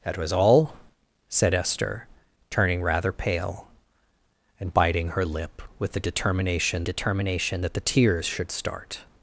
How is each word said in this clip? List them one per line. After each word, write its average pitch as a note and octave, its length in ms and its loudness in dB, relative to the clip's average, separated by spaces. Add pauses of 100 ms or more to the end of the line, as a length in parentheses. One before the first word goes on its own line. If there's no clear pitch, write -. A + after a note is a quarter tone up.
"That F#2 140 -6
was E2 160 -4
all?" A2+ 420 6 (540)
said F#2 240 2
Esther, G2 540 -2 (420)
turning F2+ 320 0
rather F2 300 0
pale, F#2+ 560 -4 (920)
and F#2 140 -8
biting E2+ 360 4
her F#2 160 -2
lip D#2 360 -6 (180)
with G2 140 -4
the G2 60 -2
determination F2+ 840 0
determination F#2 800 -2
that F2+ 140 -2
the - 60 -2
tears G2+ 460 4
should - 260 -4
start. - 500 -8 (240)